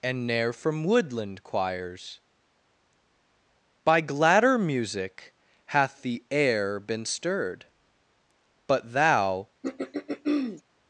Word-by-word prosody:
and 125 -1 -2
ne'er 115 0 +1
from 155 +6 -3
woodland 120 - 0
choirs 90 -1 -5 1.6
By 160 +1 +6
gladder 165 - +5
music 115 - -4 0.3
hath 140 -1 +1
the 120 -2 -6
air 105 -8 +2
been 110 +3 -6
stirred 170 - -3 1.0
But 115 +2 0
thou 110 -10 +3
125 Hz, 85 wpm, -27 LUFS, 100-155 Hz, 1.6 s, By